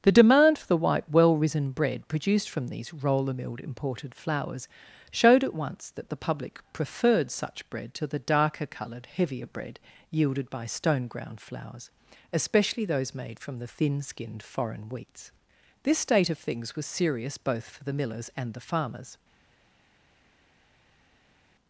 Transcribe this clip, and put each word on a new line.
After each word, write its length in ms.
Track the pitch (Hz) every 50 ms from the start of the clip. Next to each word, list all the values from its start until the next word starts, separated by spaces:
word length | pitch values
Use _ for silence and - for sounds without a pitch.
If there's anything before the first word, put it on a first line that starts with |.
| -
The 80 | 196
demand 460 | 180 226 226 220 262 285 302 311 311
for 80 | - -
the 120 | - 180
white 300 | 160 165 165 147 151 - -
well 260 | 147 165 165 165 160
risen 340 | 151 151 151 - 156 143 135
bread 360 | 127 156 156 127 117 113 -
produced 420 | _ 156 151 - 196 208 208 - -
from 200 | - 147 123 120
these 240 | 110 113 113 - 170
roller 420 | 147 131 143 135 135 135 135 131
milled 240 | 127 127 123 120 117
imported 560 | - - 120 - - 135 123 - - 131 -
flours 520 | - - - 151 143 135 - 117 127 - _ _ - - - - - - -
showed 320 | - - - 233 247 262 269
at 100 | 254 -
once 380 | 156 147 - - - - -
that 180 | _ - - _
the 60 | 160
public 440 | - - - 156 147 147 - _ - _ _ -
preferred 560 | - 151 - - - - 240 233 180 143 -
such 400 | - - - 127 _ - - _
bread 240 | - 110 113 120 _
to 120 | - 156
the 100 | 135 -
darker 480 | 143 - - 156 147 151 156 - - 151
coloured 400 | - - - 113 123 117 123 120
heavier 400 | - - - 180 139 135 120 123
bread 340 | - _ 113 117 - 120 - _ - - - _ _
yielded 400 | 160 156 151 139 135 135 131 -
by 160 | - 123 113
stone 420 | 113 - - - 175 147 131 123
ground 320 | 117 - - - - 113 107
flours, 520 | - - 123 120 117 117 - 120 - - _ _ _ _ - - - _ -
especially 520 | 160 - - - 214 202 - - 240 214
those 280 | 180 156 135 131 - -
made 260 | 131 127 117 117 -
from 200 | - - 131 120
the 80 | 120
thin 340 | 123 - - 156 147 139 143
skinned 400 | 139 - - - 117 113 110 107
foreign 420 | - - - - 123 110 113 110 107
wheats. 480 | 110 123 117 - _ _ - - - _ _ _ _ _ _ _ _ _ _ _
This 160 | 262 311 -
state 320 | - - 254 202 180 -
of 80 | 160 -
things 360 | - - 139 117 117 - -
was 120 | 156 147
serious 500 | - - - 180 160 139 117 113 139 -
both 280 | - _ 139 123 113 -
for 180 | - - - 131
the 100 | 139 139
millers 380 | 143 143 117 113 113 120 - _
and 200 | - 127 117 107
the 60 | 123
farmers. 580 | - - 170 165 147 117 - - 123 - - _ _ _ _ _ _ _ _ _ _ _ _ _ _ _ _ _ _ _ _ _ _ _ _ _ _ _ _ _ _ _ _ _ _ _ _ _ _ _ _ _ _ _ _ _ _ _ _ _ _